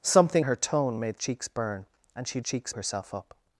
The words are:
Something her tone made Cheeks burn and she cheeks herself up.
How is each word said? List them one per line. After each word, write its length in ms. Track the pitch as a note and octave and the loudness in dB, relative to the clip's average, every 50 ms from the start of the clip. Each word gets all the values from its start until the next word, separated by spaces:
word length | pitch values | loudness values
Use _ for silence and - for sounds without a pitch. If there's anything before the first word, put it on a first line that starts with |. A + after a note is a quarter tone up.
| - | -2
Something 420 | - - F#3+ F3 E3 - E3+ | 8 8 8 8 8 4 2
her 120 | C3+ C3+ B2 | 2 2 0
tone 460 | - - - - D3+ C#3 B2+ A2+ A2 | -2 -2 0 0 0 0 0 -2 -2
made 220 | A2+ A2+ G#2 | -4 -4 -4
Cheeks 320 | - - - B2 - - | -4 -6 -6 -6 -6 -8
burn 400 | - _ A#2+ A2+ G#2+ G#2 F#2+ F#2+ _ _ _ _ _ _ | -8 _ -4 -2 -2 -4 -6 -8 _ _ _ _ _ _
and 100 | A#2+ B2+ | -10 -10
she 140 | - - C3 | -6 -6 -6
cheeks 320 | A#2 - - B2 - - | -4 -4 -6 -4 -6 -6
herself 440 | - A2 G2 - - G2 F#2 - - | -10 -8 -6 -4 -6 -6 -6 -6 -8
up. 220 | G2 - _ - _ _ _ _ | -8 -8 _ -20 _ _ _ _